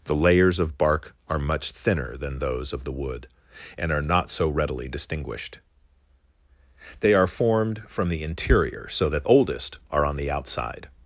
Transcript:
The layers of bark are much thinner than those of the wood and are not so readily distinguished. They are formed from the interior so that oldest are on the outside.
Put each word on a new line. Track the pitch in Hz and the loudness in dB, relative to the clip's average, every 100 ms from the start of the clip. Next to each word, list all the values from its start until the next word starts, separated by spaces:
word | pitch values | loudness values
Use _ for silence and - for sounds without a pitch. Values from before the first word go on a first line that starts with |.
The | - | -2
layers | 76 85 90 92 87 | 2 4 6 4 2
of | 80 73 | -2 0
bark | 76 78 - _ - | 0 0 -4 _ -6
are | 80 | -4
much | 73 78 - | -2 -2 -4
thinner | - 117 85 58 65 | -4 -2 -2 -4 -8
than | 71 67 | -8 -4
those | 69 64 64 | -4 -4 -6
of | 65 | -8
the | 69 | -8
wood | 67 67 62 - _ _ - - - | -6 -6 -8 -14 _ _ -20 -16 -6
and | 85 | -2
are | 73 | -2
not | 73 87 - | 2 0 0
so | - 80 | -2 0
readily | 73 71 64 65 | 0 -2 -4 -6
distinguished. | 71 - 78 64 53 - - _ _ _ _ _ _ _ _ _ _ _ _ - - | -4 -4 -4 -8 -10 -12 -14 _ _ _ _ _ _ _ _ _ _ _ _ -20 0
They | 107 | 4
are | 101 92 | 6 4
formed | - 120 110 110 107 - | 2 2 4 0 -4 -8
from | - 87 | -2 -2
the | 80 | -2
interior | 78 80 - 104 69 - - | -4 -6 4 4 4 -4 -8
so | - 80 | 0 0
that | 73 | 0
oldest | - 135 120 62 - - - | 6 6 6 -2 -8 -10 -4
are | 73 | 0
on | 73 71 | 0 0
the | 71 | -4
outside. | 71 67 - 57 - - - | -4 -2 -4 -4 -10 -16 -20